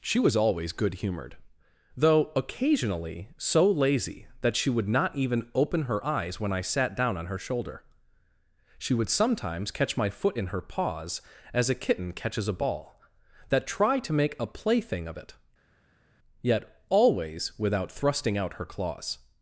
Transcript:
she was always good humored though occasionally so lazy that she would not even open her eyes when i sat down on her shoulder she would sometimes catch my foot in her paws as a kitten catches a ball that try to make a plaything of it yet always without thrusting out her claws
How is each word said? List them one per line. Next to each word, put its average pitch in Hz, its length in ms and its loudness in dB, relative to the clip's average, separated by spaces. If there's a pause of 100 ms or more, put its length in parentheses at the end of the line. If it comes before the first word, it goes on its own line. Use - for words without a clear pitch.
she - 180 0
was 175 160 4
always 92 380 2
good 98 220 0
humored 85 420 -6 (580)
though 156 400 4
occasionally 98 1000 -2
so 175 320 4
lazy 143 580 0 (140)
that 120 140 2
she - 140 0
would 113 200 0
not 135 260 0
even 123 380 0
open 151 300 2
her 120 220 -2
eyes 113 360 -4
when 101 120 0
i 92 100 0
sat 123 340 -2
down 120 220 0
on 90 80 -6
her 95 120 -6
shoulder - 460 -6 (960)
she - 160 0
would 113 160 2
sometimes 92 600 0
catch - 260 -2
my 107 100 2
foot - 300 -2
in 98 100 -2
her 90 140 -4
paws 85 580 -4 (320)
as 120 160 2
a 131 60 2
kitten 90 400 -2
catches 107 340 -4
a 104 60 -2
ball 90 460 -4 (500)
that 135 160 2
try 247 340 2
to 160 140 -4
make 147 260 2
a 117 60 0
plaything 147 600 -2
of 80 120 -10
it - 180 -16 (1040)
yet - 480 0
always 104 680 2
without 98 320 0
thrusting 135 460 0
out 95 160 -2
her - 120 -8
claws - 540 -6 (220)